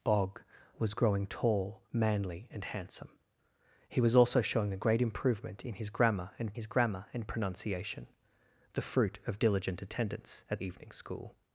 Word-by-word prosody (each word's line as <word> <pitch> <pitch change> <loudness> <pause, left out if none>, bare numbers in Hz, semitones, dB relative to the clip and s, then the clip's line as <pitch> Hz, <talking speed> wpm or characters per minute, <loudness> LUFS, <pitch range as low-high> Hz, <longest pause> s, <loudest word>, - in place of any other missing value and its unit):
Bog 100 -4 +2 0.4
was 110 -2 0
growing 100 -4 +3
tall, 105 -1 0
manly, 105 -6 0
and - - -8
handsome. - - -4 0.7
He - - +1
was 120 0 +5
also 125 +1 +8
showing 105 -3 +1
a 95 - -6
great 115 +1 +4
improvement 115 -2 -1
in 120 -5 -6
his 105 0 -5
grammar 105 -5 +3
and 110 -3 -3
his 110 -1 -7
grammar 110 -6 +1
and 115 -3 -4
pronunciation 95 - -3 0.6
the - - -1
fruit - - +1
of 100 - -4
diligent 95 -5 +2
attendance 110 +2 -2
at - - -1
evening 95 -2 -8
school. - - -5
105 Hz, 155 wpm, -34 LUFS, 100-115 Hz, 0.7 s, also